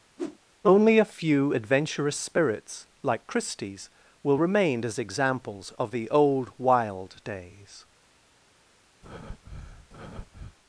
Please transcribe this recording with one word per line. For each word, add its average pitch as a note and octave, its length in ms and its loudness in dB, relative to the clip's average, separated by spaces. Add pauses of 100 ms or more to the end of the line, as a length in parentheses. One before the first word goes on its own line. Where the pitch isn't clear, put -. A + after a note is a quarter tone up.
(640)
Only G#3+ 340 6
a G#3 80 6
few C#3+ 480 0
adventurous C#3 640 0
spirits - 680 -4 (180)
like A#2+ 240 -2
Christie's - 640 -8 (340)
Will C#3 140 4
remain E3 480 2
as A#2 140 -6
examples A#2 800 -4
of A2+ 140 -4
the A2+ 180 -6
old C#3 480 2
wild A2 680 0
days. F#2+ 640 -14 (2750)